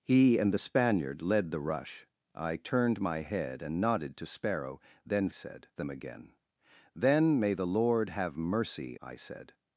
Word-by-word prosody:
He 130 -2 +7
and 100 -3 +2
the - - +3
Spaniard 95 - +1
led 90 -1 +1
the 85 - -3
rush. 80 -1 -6 0.3
I 80 +1 -4
turned 120 +4 +1
my 80 -5 -1
head 65 -3 -5
and 80 +4 -3
nodded 95 - 0
to - - -10
Sparrow, 65 +1 -5 0.2
then 100 -2 0
said - - -13
them 70 - -6
again. 65 -1 -12 0.6
"Then 150 +4 +5
may 100 -2 +2
the 95 -1 -3
Lord 110 +2 +2
have 90 -5 -4
mercy!" 80 - -3
I 65 0 -13
said. - - -13
95 Hz, 165 wpm, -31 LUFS, 75-115 Hz, 0.6 s, He